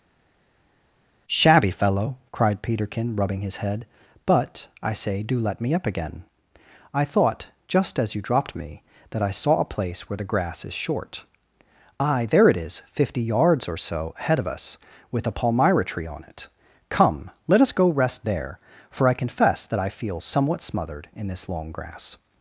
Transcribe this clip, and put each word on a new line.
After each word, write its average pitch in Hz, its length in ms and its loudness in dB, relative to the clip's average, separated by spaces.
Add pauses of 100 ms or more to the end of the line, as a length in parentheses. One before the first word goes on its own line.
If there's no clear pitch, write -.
(1300)
"Shabby 156 440 6
fellow!" 101 460 0 (120)
cried 104 320 2
Peterkin, 113 540 -4
rubbing 98 240 0
his 98 160 -6
head. 104 280 -4 (400)
"But, - 440 0 (120)
I 113 120 -4
say, 101 300 -2
do 120 180 -2
let 107 200 -2
me 127 140 0
up 185 100 -2
again. 85 380 -4 (720)
I 143 80 2
thought, 143 440 2 (200)
just - 320 0
as 113 160 -2
you 104 60 -2
dropped 127 340 -2
me, 78 280 -10 (280)
that 107 120 -2
I 101 80 0
saw 151 280 2
a 170 60 0
place - 440 -6
where 101 80 -6
the 101 140 -6
grass 87 340 -2
is 90 80 -10
short. - 520 -6 (760)
Ay, 135 280 0
there 190 220 6
it 90 80 4
is, 82 260 -4 (100)
fifty 139 280 0
yards 123 460 2
or 87 100 -4
so 80 440 -6
ahead 160 180 0
of 92 80 -4
us, - 300 -8 (340)
with 120 160 -2
a 110 60 -2
palmyra 127 520 2
tree 82 220 -8
on 76 180 -12
it. - 220 -14 (420)
Come, 92 420 2 (180)
let 202 120 6
us 269 120 4
go 180 160 4
rest 135 360 0
there, 76 340 -4 (300)
for 131 200 2
I 123 40 4
confess - 540 2
that 104 140 -2
I 95 80 -2
feel 95 320 -6
somewhat 147 400 0
smothered 78 520 -6
in 90 140 -8
this 92 220 -6
long 80 240 -6
grass." - 440 -10 (240)